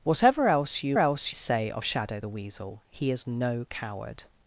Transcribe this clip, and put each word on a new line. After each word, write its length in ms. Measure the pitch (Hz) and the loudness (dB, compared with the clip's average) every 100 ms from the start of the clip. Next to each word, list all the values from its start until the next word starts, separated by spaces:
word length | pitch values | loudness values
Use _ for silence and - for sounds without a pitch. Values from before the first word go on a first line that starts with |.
Whatever 440 | 156 160 240 285 254 | 2 6 6 6 4
else 360 | 147 143 - | 4 2 0
you 140 | 139 139 | 2 2
else 360 | 151 143 - | 4 2 -2
say 380 | - - 117 110 | 0 0 0 0
of 140 | - | -4
Shadow 360 | - 131 107 107 | -2 -2 -4 -6
the 100 | 107 | -8
Weasel, 520 | 107 101 - 98 107 _ | -8 -8 -10 -10 -14 _
he 200 | - 135 | -4 -2
is 160 | 127 - | -2 -4
no 380 | 120 123 120 120 | -2 -2 -2 -6
coward. 540 | - 110 98 110 113 - _ | -10 -8 -10 -10 -14 -18 _